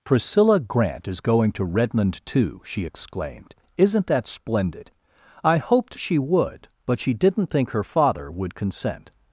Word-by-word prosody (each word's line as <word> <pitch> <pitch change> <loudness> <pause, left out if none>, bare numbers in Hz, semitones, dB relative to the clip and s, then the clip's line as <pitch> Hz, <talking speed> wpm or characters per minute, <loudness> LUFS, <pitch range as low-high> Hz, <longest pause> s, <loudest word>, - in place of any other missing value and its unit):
"Priscilla 205 - +4
Grant 110 - -2
is 95 -2 -6
going 115 0 +3
to 95 - -4
Redmond, 105 0 0
too," - - -1
she - - -5
exclaimed. - - -10 0.2
"Isn't 200 +2 +4
that 120 - 0
splendid? 100 -8 -4 0.5
I 165 +1 +5
hoped 245 - +1
she 170 - 0
would, 160 +6 0 0.2
but 125 -1 -1
she 130 - 0
didn't 190 - +2
think 140 -5 0
her 105 -3 -1
father 70 -6 +1
would 90 +1 -7
consent. 100 -2 -6
120 Hz, 155 wpm, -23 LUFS, -, 0.5 s, I